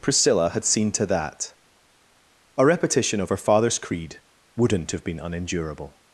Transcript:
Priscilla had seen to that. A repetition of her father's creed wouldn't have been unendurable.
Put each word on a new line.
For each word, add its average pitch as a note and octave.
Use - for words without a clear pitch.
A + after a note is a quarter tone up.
Priscilla G#2+
had A2
seen G#2+
to G#2+
that. F2
A C3+
repetition C#3+
of F#2
her G2
father's A2
creed E2
wouldn't A2
have F2+
been E2
unendurable. E2